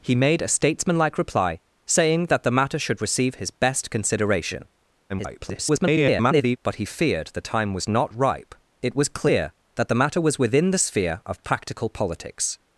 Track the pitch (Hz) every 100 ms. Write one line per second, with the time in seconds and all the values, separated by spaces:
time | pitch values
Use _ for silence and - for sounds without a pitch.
0 | - 123 135 165 - - 147 160 - 170
1 | 156 - 170 110 90 82 _ _ - -
2 | 160 165 175 135 127 123 139 151 - 117
3 | 107 - 131 - - _ 127 135 - 113
4 | 98 107 104 95 - - - _ _ _
5 | _ 190 - - - - - 147 180 156
6 | 139 98 120 160 123 123 - - 104 -
7 | 160 85 76 - - 113 104 92 95 110
8 | 147 110 131 78 - - _ _ 123 131
9 | 143 - 220 120 78 _ _ - 117 117
10 | 143 180 156 135 120 135 185 185 - 110
11 | 87 80 - 98 - 131 - - 113 -
12 | 98 82 - - - - _